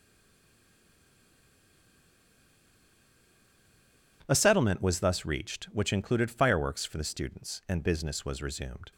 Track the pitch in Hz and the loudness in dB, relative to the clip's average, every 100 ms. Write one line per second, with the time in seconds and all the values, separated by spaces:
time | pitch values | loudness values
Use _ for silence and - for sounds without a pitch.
0 | _ _ _ _ _ _ _ _ _ _ | _ _ _ _ _ _ _ _ _ _
1 | _ _ _ _ _ _ _ _ _ _ | _ _ _ _ _ _ _ _ _ _
2 | _ _ _ _ _ _ _ _ _ _ | _ _ _ _ _ _ _ _ _ _
3 | _ _ _ _ _ _ _ _ _ _ | _ _ _ _ _ _ _ _ _ _
4 | _ _ - 135 202 202 110 92 95 87 | _ _ 0 4 6 6 4 4 2 2
5 | 92 90 - 69 - - - 107 98 101 | 2 0 -2 -4 -4 -12 -6 -2 0 -2
6 | - 120 117 - 131 90 69 - - 80 | 0 0 0 2 2 4 0 -4 -8 -6
7 | 76 - 65 - - - - 90 87 78 | -6 -6 -6 -8 -12 -12 -4 -2 0 0
8 | 80 69 73 67 71 - 65 58 - | -2 -6 -6 -6 -8 -8 -10 -12 -16